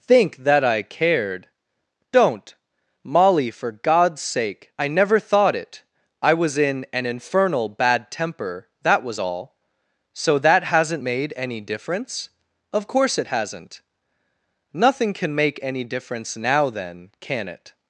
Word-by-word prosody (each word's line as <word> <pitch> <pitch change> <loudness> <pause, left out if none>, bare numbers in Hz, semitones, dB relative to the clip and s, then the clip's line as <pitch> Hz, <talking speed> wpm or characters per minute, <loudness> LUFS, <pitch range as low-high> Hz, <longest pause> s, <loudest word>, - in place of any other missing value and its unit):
"Think 245 -8 +5
that 145 +2 +4
I 115 -4 +2
cared." 100 - -1 0.6
"Don't, - - +3 0.5
Molly, 170 -8 +4
for 120 +2 -8
God's 160 +8 +2
sake! 105 -7 -4
I 145 - 0
never 200 +8 +4
thought 205 - +3
it. 455 -2 -10 0.4
I 155 - +6
was 165 -3 -1
in 140 -3 0
an 125 0 -2
infernal 125 - 0
bad 120 +2 +1
temper, 165 - -7
that - - +3
was - - -7
all." 90 0 -6 0.6
"So 145 - +1
that 160 +5 +5
hasn't 160 -4 +1
made 125 +4 -3
any 125 -4 -6
difference?" 165 - -6 0.5
"Of 210 0 -2
course 265 0 +2
it - - -2
hasn't." - - -6 0.9
"Nothing 240 -5 +2
can 175 -6 -4
make 150 -1 +1
any 130 -2 -5
difference 120 -2 -7
now 135 +5 +2
then, 90 -3 -11
can - - -5
it?" - - -15
145 Hz, 140 wpm, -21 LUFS, 120-180 Hz, 0.9 s, I